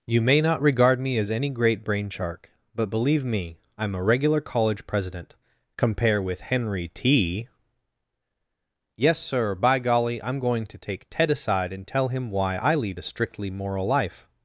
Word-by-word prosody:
You 115 0 +3
may 135 +6 +6
not 160 -1 +1
regard 130 -3 +5
me 130 -2 -1
as 105 -1 0
any 115 +6 -1
great 115 -5 +1
brain 105 -1 -2
shark, 90 -4 -7 0.2
but 115 -2 -1
believe 130 +8 +1
me, 95 -9 -4 0.2
I'm 105 -2 -3
a 90 - -4
regular 140 +9 +3
college 110 -6 -1
president, 95 -4 -5 0.4
compare 110 -2 +2
with 95 -1 -4
Henry 105 -9 -2
T.! 100 - +1 1.5
Yes 155 +8 +4
sir, 125 -11 -1
by 125 +8 +3
golly, 120 -2 +1
I'm 130 +4 -3
going 120 -4 -1
to 105 - -17
take 100 -2 -8
Ted 165 -1 +2
aside 95 -10 0
and 95 0 -10
tell 135 +4 0
him 130 -2 -4
why 95 -1 -1
I 145 +11 +2
lead 100 - -3
a - - -10
strictly 110 -4 -4
moral 95 0 -4
life." - - -1
115 Hz, 175 wpm, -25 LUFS, 95-130 Hz, 1.5 s, may